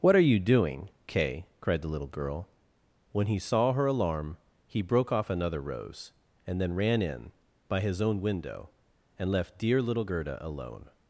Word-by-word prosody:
What 190 +2 +9
are 180 -4 +9
you 115 -6 +7
doing, 95 - +3 0.2
Kay?" - - -1
cried - - 0
the 80 - -6
little 75 -3 -5
girl. 75 +6 -6 0.6
When 105 0 +1
he 105 -2 +1
saw 115 +6 +3
her 140 +1 +2
alarm, 85 - 0 0.3
he - - -3
broke 120 +6 +2
off 105 -1 +1
another 85 -4 -1
rose, 70 0 -9 0.3
and 90 0 -3
then 90 -2 -1
ran 110 +3 +3
in, 70 -9 -6 0.3
by 95 - 0
his 100 -2 -1
own 110 -2 +1
window, 100 -5 -4 0.5
and 90 - -2
left 90 -1 -1
dear 120 +4 +3
little 115 -1 0
Gerda 80 -9 -4
alone. 70 -6 -10
95 Hz, 180 wpm, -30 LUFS, 80-115 Hz, 0.6 s, What